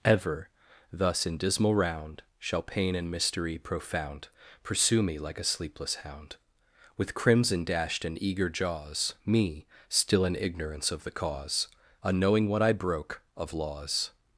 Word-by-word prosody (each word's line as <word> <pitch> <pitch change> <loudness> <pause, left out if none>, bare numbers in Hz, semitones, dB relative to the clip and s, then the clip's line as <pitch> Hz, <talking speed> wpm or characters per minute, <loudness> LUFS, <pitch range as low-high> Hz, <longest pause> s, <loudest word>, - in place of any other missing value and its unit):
Ever 110 -4 +3 0.4
thus, 90 0 +1
in 80 -2 -4
dismal 105 +4 +3
round, 80 -6 -1 0.2
Shall - - -2
Pain 95 -2 -1
and 85 -1 -4
Mystery 85 -1 0
profound 75 -2 -6 0.3
Pursue 115 -2 +5
me 80 -6 -2
like 75 +1 -8
a - - -7
sleepless - - -1
hound, 75 +1 -14 0.6
"With - - -3
crimson 115 -7 +4
dashed 85 -2 -1
and 80 -1 -6
eager 95 -2 0
jaws, 80 -3 -2
Me, 100 -8 +1 0.2
still 100 -3 +5
in 90 -1 0
ignorance 80 -5 -2
of - - -7
the - - -8
cause, - - -2 0.4
Unknowing 95 +3 +4
what 105 +1 +2
I 110 - +7
broke 90 -7 -3
of - - -7
laws?" 75 -2 -2
85 Hz, 145 wpm, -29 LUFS, 80-95 Hz, 0.6 s, I